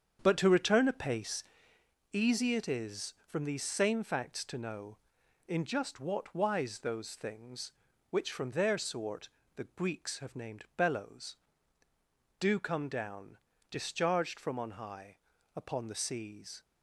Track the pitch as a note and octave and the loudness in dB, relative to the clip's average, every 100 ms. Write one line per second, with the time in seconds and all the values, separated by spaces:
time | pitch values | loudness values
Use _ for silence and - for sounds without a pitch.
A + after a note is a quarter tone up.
0 | _ _ F#3+ G3 F#3+ F3+ - G#3+ C4 - | _ _ 4 6 8 8 8 6 6 2
1 | D3 A#2 G#2 - - - - _ _ _ | -2 -2 -2 -8 -10 -20 -20 _ _ _
2 | _ G3+ A3+ A#3 B3 A#3 F#3 B2 A2 G#2 | _ 2 4 4 4 2 0 -2 -2 -6
3 | - - _ E3 D3 C#3 - - G3+ A3+ | -10 -12 _ -2 -2 -2 -4 4 4 4
4 | G#3 C#3+ B2 - - B2 A#2 G#2+ G#2 G#2+ | 0 -2 -2 -8 -8 -6 -6 -6 -10 -14
5 | _ _ _ _ - E3+ D#3+ C#4+ C4+ - | _ _ _ _ -2 -2 0 -2 -2 -6
6 | C#3+ G#3 - E3+ G#3 G3+ B2 G#2+ B2 A2+ | -2 -2 -4 0 2 2 -2 -2 -4 -4
7 | A2 - A2 A2 A#2+ B2 - _ _ _ | -6 -8 -8 -8 -14 -12 -12 _ _ _
8 | _ F3 - - C3 A#2+ G#3 G#3 - B2+ | _ -2 -2 -4 -2 2 2 2 -2 -4
9 | G#2+ G#2+ - _ _ - - - F3+ - | -4 -6 -12 _ _ -12 -12 -2 -2 -2
10 | - - C3+ C3 A2+ A2 - - F3 A#2+ | -8 -8 -8 -8 -10 -12 -12 2 2 2
11 | G#2 A#2+ - - _ _ _ _ _ _ | -4 -12 -14 -14 _ _ _ _ _ _
12 | _ _ _ _ F#3+ G#3 - E3 C#3+ C3 | _ _ _ _ 2 2 0 -2 -2 -4
13 | G#2+ G2+ G2 - _ _ _ C#3 - - | -4 -8 -16 -20 _ _ _ -8 -6 0
14 | E3+ F3+ E3 - - B2+ A2+ G2+ G#2+ G2 | 2 2 0 -4 -4 -4 -6 -8 -10 -10
15 | G2 - _ _ _ - - C#3 A2+ G2+ | -14 -20 _ _ _ -14 -6 -6 -4 -4
16 | - B2 G#2+ G#2 G#2 - _ _ | -4 -4 -8 -12 -16 -16 _ _